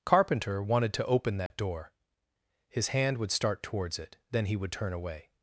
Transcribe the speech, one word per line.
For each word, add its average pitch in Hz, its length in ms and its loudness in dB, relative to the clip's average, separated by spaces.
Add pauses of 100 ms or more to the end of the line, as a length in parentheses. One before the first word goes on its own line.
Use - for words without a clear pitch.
Carpenter 127 560 4
wanted 113 320 2
to - 120 -2
open 120 320 2
that 92 200 -6
door. 87 360 -6 (760)
His - 200 -2
hand 135 280 0
would 110 140 -2
start - 300 0
towards 92 380 -4
it; - 180 -14 (140)
then 113 140 0
he 101 100 0
would 95 180 -4
turn 98 220 -4
away. 87 360 -8 (140)